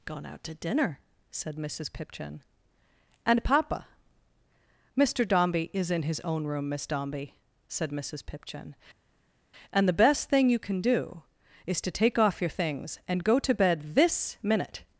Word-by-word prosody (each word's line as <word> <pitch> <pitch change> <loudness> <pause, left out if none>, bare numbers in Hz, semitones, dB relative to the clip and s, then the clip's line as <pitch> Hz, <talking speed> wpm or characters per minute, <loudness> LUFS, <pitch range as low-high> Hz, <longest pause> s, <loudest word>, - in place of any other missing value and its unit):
"Gone - - -9
out 75 +2 -13
to 160 -1 -8
dinner," 165 - -1 0.3
said 155 -1 -7
Missus 155 0 -5
Pipchin. 75 -9 -11 0.8
"And 235 0 +4
Papa?" 295 +3 +2 1.1
"Mister 255 -3 +3
Dombey 180 -4 +2
is 185 -2 -2
in 170 -2 +1
his 160 +1 -2
own 160 -2 -3
room, 145 -1 -3
Miss 145 0 -4
Dombey," 140 -1 -5 0.3
said 160 -3 -3
Missus 145 0 -6
Pipchin, - - -12 1.0
"and 195 -1 +4
the 180 +3 +2
best 275 +6 +6
thing 270 -2 +5
you 240 -2 +3
can 195 -2 -3
do, 225 -8 0 0.4
is 185 -2 0
to 185 - -3
take 225 +7 +2
off 210 -6 +4
your 170 -3 0
things 155 -4 -4
and 180 -1 -1
go 225 +7 +5
to 260 -2 +1
bed 165 -6 +1
this 340 +1 +3
minute." 215 +1 -1
175 Hz, 160 wpm, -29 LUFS, 150-225 Hz, 1.1 s, best